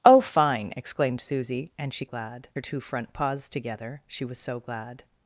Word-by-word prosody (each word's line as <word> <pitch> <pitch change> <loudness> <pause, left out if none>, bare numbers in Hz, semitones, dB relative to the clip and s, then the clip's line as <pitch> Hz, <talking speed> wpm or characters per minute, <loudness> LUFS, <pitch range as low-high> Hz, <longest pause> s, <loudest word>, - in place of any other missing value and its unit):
"Oh, 260 +2 +14
fine!" 145 - +3
exclaimed 125 0 +1
Susie, 130 +2 -1
and 140 -4 -5
she 135 - -1
glad 120 0 -9
her 140 - -4
two 135 +1 -5
front 115 +3 -5
paws 140 -1 0
together, 120 +1 -6
she 135 - -4
was 125 0 -5
so 125 -1 -2
glad. 120 +1 -9
125 Hz, 185 wpm, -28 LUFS, 120-140 Hz, -, Oh